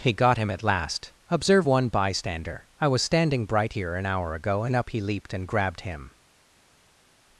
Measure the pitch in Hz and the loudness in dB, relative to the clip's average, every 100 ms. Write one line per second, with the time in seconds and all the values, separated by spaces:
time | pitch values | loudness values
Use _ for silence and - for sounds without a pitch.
0 | 131 101 123 117 107 90 107 92 78 - | 0 4 2 4 0 0 0 0 -2 -8
1 | - _ _ 170 - 196 147 131 127 104 | -12 _ _ 0 4 4 6 2 2 2
2 | 98 92 104 82 80 80 - _ 151 127 | 0 -2 -4 -6 -8 -12 -16 _ 0 2
3 | - 165 160 131 107 107 110 113 87 87 | 2 2 2 0 0 0 0 -4 -4 -2
4 | 95 95 85 80 101 101 117 123 - 117 | -2 -2 -2 -4 -2 -2 0 -2 0 -4
5 | 98 101 - 98 92 110 95 87 95 78 | -2 -4 -4 -8 -2 0 0 -4 -10 -10
6 | 67 _ _ _ _ _ _ _ _ _ | -14 _ _ _ _ _ _ _ _ _
7 | _ _ _ | _ _ _